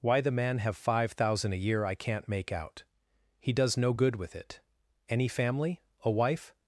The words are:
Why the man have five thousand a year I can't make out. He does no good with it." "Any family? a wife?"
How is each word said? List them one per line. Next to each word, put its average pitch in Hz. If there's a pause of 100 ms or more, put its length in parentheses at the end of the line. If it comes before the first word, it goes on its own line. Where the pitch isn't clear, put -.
Why 120
the 139
man 123
have 107
five 117
thousand 107
a 92
year 107
I 95
can't 107
make 98
out. 82 (560)
He 135
does 127
no 123
good 123
with 90
it." - (480)
"Any 120
family? 139 (220)
a 117
wife?" 117 (120)